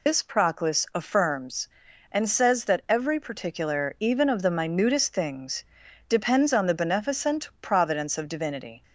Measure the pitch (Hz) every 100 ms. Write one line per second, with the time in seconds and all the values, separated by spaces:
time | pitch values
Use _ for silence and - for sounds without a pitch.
0 | 302 311 - 214 175 160 160 151 - 175
1 | - 208 170 139 131 - - _ - -
2 | _ 202 214 - 247 247 - 180 - 233
3 | 262 302 - 214 180 - 156 147 143 -
4 | 220 247 285 220 185 170 165 170 226 285
5 | - - 156 135 131 - - - - -
6 | _ 226 226 254 294 247 185 170 170 196
7 | 214 269 294 302 - _ - 190 160 151
8 | 147 - 151 160 156 139 120 113 _